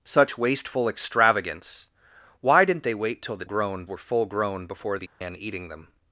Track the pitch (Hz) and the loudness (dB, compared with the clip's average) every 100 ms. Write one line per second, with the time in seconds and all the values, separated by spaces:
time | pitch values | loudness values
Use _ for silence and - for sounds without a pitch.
0 | - 147 139 - 120 135 - 131 117 - | 2 4 4 2 0 0 -4 -2 -2 -2
1 | - 117 113 104 85 80 - - - _ | -2 6 6 6 -2 -10 -12 -16 -20 _
2 | _ - - _ 127 160 190 175 131 107 | _ -20 -20 _ 4 6 6 2 -2 -2
3 | 113 - - 101 90 104 104 95 90 92 | -4 -4 -8 -10 -4 -2 -2 -4 -8 -12
4 | - 120 104 101 104 95 87 98 107 98 | -2 0 0 0 -2 -2 -8 -8 -4 -4
5 | 92 _ 90 87 104 95 87 80 78 _ | -6 _ -10 -8 -10 -10 -12 -16 -18 _
6 | _ | _